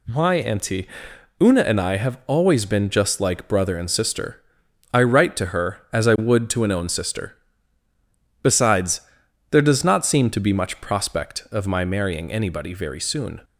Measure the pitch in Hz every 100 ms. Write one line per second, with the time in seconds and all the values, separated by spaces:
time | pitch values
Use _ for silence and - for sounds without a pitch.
0 | - 123 170 180 117 104 - 95 95 -
1 | - - _ _ 220 262 - 104 90 98
2 | 127 123 - 147 185 135 98 104 101 107
3 | 98 - 95 90 - 101 95 85 90 -
4 | 113 - - - _ _ _ _ _ 123
5 | 123 131 175 - 90 90 87 92 _ 113
6 | 117 110 113 120 113 120 107 92 87 -
7 | - - - _ _ _ _ _ _ _
8 | _ _ _ _ 135 - 120 98 90 -
9 | _ _ _ _ _ 151 147 135 180 190
10 | - 147 120 104 101 98 92 - - 101
11 | - 82 - - - 107 98 92 90 98
12 | 98 80 82 110 104 80 90 90 76 67
13 | - 151 104 - _